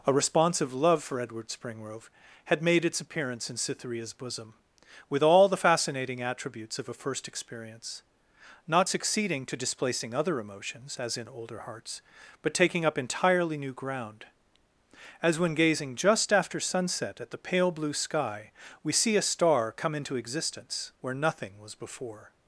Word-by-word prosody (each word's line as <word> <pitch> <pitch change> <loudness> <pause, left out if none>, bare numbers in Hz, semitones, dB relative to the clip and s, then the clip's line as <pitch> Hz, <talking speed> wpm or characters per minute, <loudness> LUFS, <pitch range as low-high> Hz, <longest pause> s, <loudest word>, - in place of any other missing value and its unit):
A 135 - +5
responsive 160 0 +3
love 160 +3 +4
for 135 - -5
Edward 115 -2 -8
Springrove 110 -2 -11 0.4
had 170 -2 +1
made 170 0 +5
its 170 0 +1
appearance 135 - -5
in 125 - -13
Cytherea's 115 -3 -5
bosom 115 -3 -10 0.6
with 140 0 0
all 180 +6 +9
the 190 -1 -2
fascinating 135 -8 +2
attributes 125 -3 -6
of - - -8
a - - -7
first - - -6
experience, 115 -1 -10 0.7
not 180 +4 +4
succeeding 190 -6 0
to - - -6
displacing 125 -1 -2
other 155 +2 0
emotions, 110 +6 -10
as 120 -1 -3
in 120 -2 -10
older 115 -2 -13
hearts, - - -11 0.4
but - - -1
taking 175 -2 +3
up 155 - +2
entirely 170 +4 +2
new 135 -2 -7
ground; 130 -5 -9 0.9
as 165 -1 +3
when 175 -1 +1
gazing 155 -5 +2
just 215 - +4
after 195 -4 +3
sunset 185 0 -1
at - - -12
the - - -13
pale 180 -1 +2
blue 155 -2 -5
sky 110 -10 -3 0.3
we 150 - -2
see 220 +3 +5
a 190 - +3
star 145 -10 +3
come 160 +5 -3
into 145 -2 -6
existence 125 +6 -5
where 130 0 -6
nothing 135 -9 -3
was 105 0 -14
before. - - -13
140 Hz, 160 wpm, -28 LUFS, 120-170 Hz, 0.9 s, all